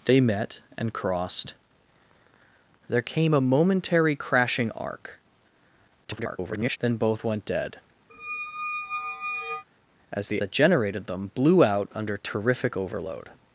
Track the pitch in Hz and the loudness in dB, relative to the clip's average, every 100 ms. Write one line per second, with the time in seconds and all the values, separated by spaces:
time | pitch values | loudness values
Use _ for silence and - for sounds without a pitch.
0 | - 131 123 101 - - _ - 117 - | 6 6 6 2 -4 -10 _ -6 -6 -2
1 | 98 90 90 - - - _ _ _ _ | -2 -2 -2 -4 -6 -16 _ _ _ _
2 | _ _ _ _ _ _ _ _ - 120 | _ _ _ _ _ _ _ _ 0 0
3 | 117 156 160 151 131 131 180 190 - 170 | 0 0 4 4 4 4 4 2 2 2
4 | 160 143 - 127 120 - 113 - - - | 2 0 2 2 4 2 -2 -4 -8 -8
5 | - - _ _ _ _ _ _ _ _ | -14 -20 _ _ _ _ _ _ _ _
6 | - 110 113 - 90 107 117 - 120 113 | -12 -6 -6 -6 -6 -2 -2 0 -2 2
7 | 113 110 113 107 - 85 71 - _ _ | 2 2 -2 -4 -2 -2 -4 -10 _ _
8 | _ 1077 1077 1077 1077 1077 1077 1077 1077 1077 | _ -16 -10 -8 -8 -8 -6 -6 -6 -8
9 | 1077 1077 1077 1077 1077 1077 - _ _ _ | -8 -8 -8 -6 -6 -8 -10 _ _ _
10 | _ - 101 104 101 - 156 160 104 98 | _ -8 -4 -4 -4 2 4 4 0 -4
11 | - 92 101 - 143 185 120 101 101 110 | -6 -6 -6 0 4 6 6 2 -2 -6
12 | 104 101 - 107 107 123 123 95 95 - | -6 -6 -4 -2 0 0 0 -2 -4 -6
13 | 82 69 50 - _ | -8 -10 -14 -20 _